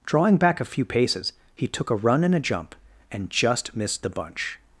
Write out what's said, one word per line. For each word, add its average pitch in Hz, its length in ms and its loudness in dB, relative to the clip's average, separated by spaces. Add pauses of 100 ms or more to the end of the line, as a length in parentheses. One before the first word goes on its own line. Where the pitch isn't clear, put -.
Drawing 175 320 4
back 170 220 2
a 127 60 -4
few - 200 -4
paces, - 480 0 (220)
he 127 120 -4
took - 220 -6
a 120 60 2
run 117 280 2
and 180 100 2
a 175 60 2
jump, 92 360 -4 (360)
and 98 180 -8
just - 460 -2
missed 104 280 -4
the - 60 -2
bunch. - 520 -8 (180)